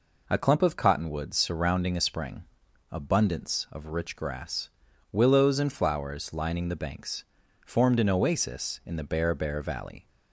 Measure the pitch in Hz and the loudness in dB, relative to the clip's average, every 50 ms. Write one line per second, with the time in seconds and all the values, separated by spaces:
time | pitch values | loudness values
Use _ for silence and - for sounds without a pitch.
0 | _ _ _ _ _ _ 95 92 - - 143 151 185 170 - - - 107 90 - | _ _ _ _ _ _ -2 2 4 4 4 6 4 2 2 4 4 4 4 4
1 | 82 80 73 73 73 - - - - - 87 80 85 87 90 92 87 92 90 87 | 0 -4 -4 -4 -4 -4 -2 -2 0 0 0 0 2 2 2 2 2 0 0 0
2 | - - - - 78 - - - 85 - _ _ _ _ _ _ _ _ 78 82 | -2 -2 -4 -6 -6 -6 -8 -12 -14 -18 _ _ _ _ _ _ _ _ -10 -10
3 | 71 71 95 104 107 95 85 - - - - - - _ - 76 73 78 78 85 | -2 2 4 4 4 4 2 -2 -4 -6 -6 -6 -6 _ -10 -12 -10 -4 -4 -4
4 | 82 - - - - 71 65 64 67 - - - - - _ _ _ _ _ _ | -4 -6 -8 -6 -6 -6 -6 -6 -10 -8 -8 -8 -8 -10 _ _ _ _ _ _
5 | _ _ - 101 117 131 135 135 139 143 135 139 143 143 - - 95 78 73 73 | _ _ 2 4 4 6 6 6 6 4 2 0 -2 -2 0 0 0 0 0 -2
6 | 69 71 71 76 - - - 78 80 82 85 87 87 87 85 80 78 73 76 - | -4 -6 -8 -8 -8 -8 -6 -4 -2 -2 -2 -2 -2 -2 -4 -4 -4 -8 -8 -10
7 | - - - - - _ _ _ _ _ _ _ _ - - 117 123 127 123 117 | -10 -10 -10 -10 -12 _ _ _ _ _ _ _ _ -4 0 2 4 4 4 4
8 | 110 101 95 92 107 156 175 - - - 60 - - - - - _ - 85 80 | 4 4 4 2 2 0 0 -2 -4 -6 -6 -8 -8 -8 -10 -10 _ -8 -6 -6
9 | 76 - 82 80 82 85 85 71 78 73 73 76 71 - 73 58 50 50 50 - | -4 -2 0 0 2 0 0 0 -2 -4 -4 -4 -4 -4 -6 -6 -8 -10 -14 -16
10 | _ _ _ _ _ _ | _ _ _ _ _ _